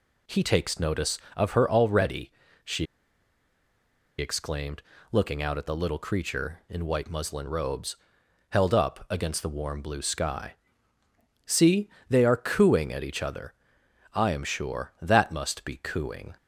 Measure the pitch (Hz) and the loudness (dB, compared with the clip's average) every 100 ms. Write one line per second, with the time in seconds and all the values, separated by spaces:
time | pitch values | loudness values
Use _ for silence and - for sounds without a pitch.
0 | _ _ - 196 - 92 - - 80 78 | _ _ -4 -2 2 2 2 -2 0 0
1 | 76 - - - 104 120 123 113 117 101 | -2 -4 -10 -2 2 4 4 4 4 4
2 | 98 65 - _ _ _ - - 80 _ | 2 -2 -10 _ _ _ -10 -6 -6 _
3 | _ _ _ _ _ _ _ _ _ _ | _ _ _ _ _ _ _ _ _ _
4 | _ - 71 - - 73 71 73 _ - | _ -10 -6 -6 -4 -6 -6 -10 _ -20
5 | _ 110 95 73 73 73 76 78 85 76 | _ 0 2 -2 -2 -4 -4 -4 -2 -4
6 | - 98 82 67 69 80 _ 87 80 78 | -4 -4 -2 -6 -6 -10 _ -6 -2 -4
7 | 71 80 76 73 69 80 67 67 - - | -4 -6 -6 -8 -6 -4 -4 -4 -8 -14
8 | _ _ _ _ _ 104 92 107 71 - | _ _ _ _ _ 2 4 4 2 -4
9 | - 90 85 - 82 73 73 71 71 71 | -8 -4 -4 -4 -6 -6 -6 -6 -8 -6
10 | - - 80 67 - _ _ _ _ _ | -6 -2 -2 -4 -10 _ _ _ _ _
11 | _ _ _ _ - - 170 190 208 - | _ _ _ _ -4 4 6 6 -2 -14
12 | _ 127 120 123 - - 202 95 73 65 | _ 4 6 4 0 6 6 6 2 -6
13 | 67 - 71 - - _ _ _ _ _ | -6 -6 -6 -8 -14 _ _ _ _ _
14 | _ - 110 73 71 - 71 62 - _ | _ 0 0 0 -4 -6 -4 -6 -8 _
15 | 85 110 - 76 71 - - 65 - 87 | 4 6 6 -4 -6 -8 -10 -10 -8 -6
16 | 69 - - - | -6 -8 -14 -18